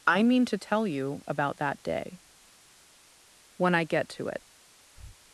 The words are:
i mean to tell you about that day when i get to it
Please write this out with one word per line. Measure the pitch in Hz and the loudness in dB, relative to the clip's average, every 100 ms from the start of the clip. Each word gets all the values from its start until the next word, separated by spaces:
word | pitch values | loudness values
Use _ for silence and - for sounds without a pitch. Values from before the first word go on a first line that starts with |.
| - | 4
i | 180 | 4
mean | 233 254 | 4 4
to | 240 202 | 2 -2
tell | - 214 220 | -2 -2 0
you | 139 135 143 - | -2 -4 -6 -6
about | 151 143 - | -2 -2 -2
that | 143 143 | -4 -4
day | - - - 180 - - - - - - - - - - - - - - | -6 -6 -6 -14 -20 -20 -20 -20 -20 -20 -20 -20 -20 -20 -20 -20 -20 0
when | 180 | 2
i | 170 | 2
get | 165 160 - | 2 -2 -2
to | - - | -8 -8
it | - - - - - - - - - - | -8 -14 -20 -20 -20 -20 -20 -20 -20 -20